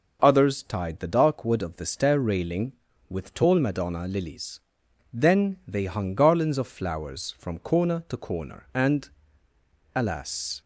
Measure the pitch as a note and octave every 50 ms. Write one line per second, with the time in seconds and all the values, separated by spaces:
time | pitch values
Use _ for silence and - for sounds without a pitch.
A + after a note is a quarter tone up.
0 | _ _ _ _ - C#3+ C3+ C#3 C#3 C#3+ C3+ - - _ - F#2+ F2 E2 E2 -
1 | - E2+ F#2+ A#2+ C#3+ D#3 D3+ - - A2+ A#2 A2 G2+ E2+ - - F2+ - - -
2 | C#3 C#3+ D3 C#3+ B2+ G#2+ G2+ F#2 F2 E2+ E2+ F#2 A2+ C3+ - _ _ _ _ _
3 | _ _ F2+ F#2+ - - _ - - E3+ F#3 F3+ C#3+ G#2+ F2+ F#2 F2 F2 E2+ E2+
4 | F2 F#2 F#2+ G2 F2+ D#2 - - - - - - _ _ _ _ _ _ _ _
5 | _ _ - A#2 C3+ E3 F#3+ G3+ G3+ G3 F#3+ - _ A#2 G2+ G#2 G2 F#2 F2 G#2+
6 | G2+ F#2 F#2+ A#2 C#3+ D#3 E3+ E3+ D#3+ D#3 C#3+ C3+ B2 - - - G2 F2 D#2+ D#2
7 | D2+ C#2+ C#2 - - - - _ - F2+ E2+ E2 _ - D#3+ E3+ F3 E3+ E3+ E3
8 | E3 _ - - - - G2 E2 D2+ C2+ - - - - _ B2+ C3 C#3 D3 C#3+
9 | - - - _ _ _ _ _ _ _ _ _ _ _ _ _ _ _ _ C3+
10 | A#2+ G2+ E2 C#2+ - - - - - - - - _